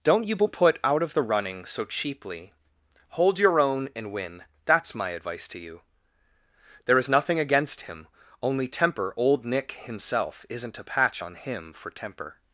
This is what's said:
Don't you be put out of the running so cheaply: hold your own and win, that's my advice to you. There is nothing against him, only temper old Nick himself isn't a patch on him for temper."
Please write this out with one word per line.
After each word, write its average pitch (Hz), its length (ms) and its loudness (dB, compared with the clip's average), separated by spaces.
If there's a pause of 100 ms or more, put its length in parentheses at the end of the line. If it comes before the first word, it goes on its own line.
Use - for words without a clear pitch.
Don't 208 240 4
you 214 80 -2
be 208 120 4
put - 360 4
out 147 200 2
of 156 100 -6
the 156 80 2
running 101 440 -2
so - 200 -4
cheaply: 98 680 -8 (560)
hold 180 280 2
your 185 220 6
own 135 360 2
and 110 160 -8
win, 92 320 -6 (220)
that's 160 300 2
my 95 160 -4
advice 87 380 -8
to 90 100 -12
you. 85 220 -14 (1040)
There 127 120 6
is 127 100 2
nothing 147 320 4
against 143 420 0
him, 80 260 -14 (340)
only 131 260 0
temper 123 480 0
old 127 300 2
Nick 127 280 -2
himself 107 760 -6
isn't 117 300 -8
a - 40 -14
patch - 380 0
on 87 160 -10
him 85 380 -10
for - 160 -14
temper." 92 500 -12 (140)